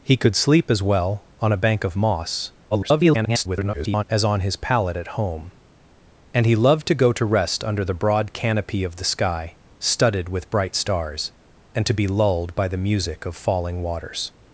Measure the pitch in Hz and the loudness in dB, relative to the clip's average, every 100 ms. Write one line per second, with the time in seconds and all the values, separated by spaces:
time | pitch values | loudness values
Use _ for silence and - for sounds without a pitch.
0 | - 131 120 - - 160 - 107 98 98 | 4 4 4 4 4 4 4 0 2 2
1 | 90 104 - - 110 101 113 107 98 90 | 0 -4 -10 -4 0 2 2 2 -2 0
2 | 110 87 82 - - _ - 107 - 156 | 0 0 -4 -8 -10 _ -4 -4 2 4
3 | 170 143 110 117 92 92 101 90 - 104 | 4 4 2 0 0 -2 -2 -2 -2 -2
4 | 104 110 107 104 95 - - 123 92 85 | 0 2 2 2 0 -4 0 0 0 -4
5 | 85 - 101 80 82 - _ _ - _ | -6 -4 -4 -6 -10 -20 _ _ -20 _
6 | - _ - 123 113 110 123 156 - 139 | -20 _ -4 0 4 4 4 2 0 2
7 | 127 117 110 107 87 - 110 104 95 90 | 2 2 0 2 0 -4 -4 -2 -2 -2
8 | 107 107 107 - 117 110 98 101 90 85 | 0 0 -2 -4 -2 -2 -2 -4 -4 -4
9 | 92 - 98 82 82 - - - - - | -6 -2 -2 -2 -8 -16 -20 -8 -6 2
10 | 123 101 87 92 - 107 95 - - 92 | 2 2 -4 -6 -2 -2 0 -4 -2 -2
11 | 78 73 - _ _ - _ 120 104 107 | -2 -8 -10 _ _ -20 _ -4 0 0
12 | 98 98 104 87 85 92 95 92 98 104 | 0 2 2 2 -2 -2 -2 -2 0 -2
13 | 87 76 90 85 - 92 87 87 87 85 | -2 -8 -10 -4 -2 -2 -2 -4 -4 -6
14 | - - - - - | -8 -10 -10 -14 -20